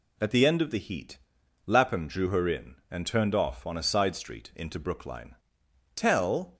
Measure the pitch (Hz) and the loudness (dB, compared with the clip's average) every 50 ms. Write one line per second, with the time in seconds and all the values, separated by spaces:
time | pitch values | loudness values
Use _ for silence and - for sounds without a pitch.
0 | _ _ _ _ 107 107 123 123 127 147 165 165 165 143 117 101 - - 95 78 | _ _ _ _ -4 2 4 6 6 6 6 2 0 0 -2 -6 -4 -6 -10 -10
1 | - - - - - _ _ _ _ _ _ _ _ - 110 127 135 - 117 90 | -10 -14 -20 -20 -20 _ _ _ _ _ _ _ _ 4 6 6 6 4 0 -4
2 | 80 73 - 95 92 90 101 90 87 87 80 65 55 58 65 _ _ _ - 87 | -4 -4 -2 -2 0 2 2 2 2 2 -2 -2 -6 -16 -20 _ _ _ -8 -6
3 | 85 - - 113 107 104 98 101 87 67 - - - 82 85 82 - - - 104 | -6 0 0 2 2 4 2 2 2 0 -2 -8 -8 -6 -6 -4 -2 0 2 2
4 | 98 95 85 - - - 60 55 - - - - 82 76 - 82 73 85 80 - | 2 2 0 -4 -12 -12 -14 -14 -16 -18 -12 -10 -10 -6 -6 -6 -4 -4 -6 -6
5 | - 69 62 60 57 58 - _ _ _ _ _ _ _ _ _ _ _ _ - | -8 -10 -10 -10 -12 -16 -20 _ _ _ _ _ _ _ _ _ _ _ _ -2
6 | - 233 185 107 90 90 113 160 185 - - | 0 2 2 2 2 2 0 -2 -4 -6 -14